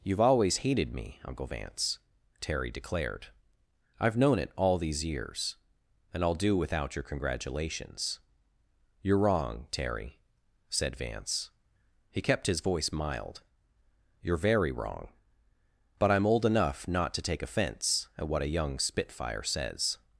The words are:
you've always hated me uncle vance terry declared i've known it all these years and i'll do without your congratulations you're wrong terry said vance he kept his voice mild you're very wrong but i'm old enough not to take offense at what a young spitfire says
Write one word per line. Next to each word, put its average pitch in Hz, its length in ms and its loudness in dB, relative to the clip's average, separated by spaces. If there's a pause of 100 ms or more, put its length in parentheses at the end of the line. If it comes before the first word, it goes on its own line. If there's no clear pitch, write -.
you've 98 180 2
always 117 360 6
hated 87 400 0
me 55 320 -8
uncle 64 220 -8
vance - 500 -6 (420)
terry 65 300 -2
declared 60 580 -6 (720)
i've 113 180 2
known 131 200 6
it 76 180 -2
all 92 220 4
these 78 260 -2
years 62 520 -6 (580)
and 87 100 0
i'll 85 120 2
do 101 200 2
without 76 400 -2
your 73 60 -4
congratulations 69 1160 -6 (840)
you're 98 160 4
wrong 80 540 2
terry 60 480 -6 (500)
said 65 260 -2
vance - 540 -6 (600)
he - 100 -2
kept - 240 0
his 87 140 2
voice 87 320 -2
mild 69 500 -6 (800)
you're 85 160 0
very 95 340 4
wrong 50 420 -8 (840)
but 101 140 4
i'm 98 140 6
old 113 200 4
enough 107 420 2
not 87 260 0
to - 80 -4
take 80 200 -2
offense - 760 -2
at 82 100 -4
what 76 140 0
a 71 60 0
young 76 320 -2
spitfire - 640 -4
says - 540 -4 (220)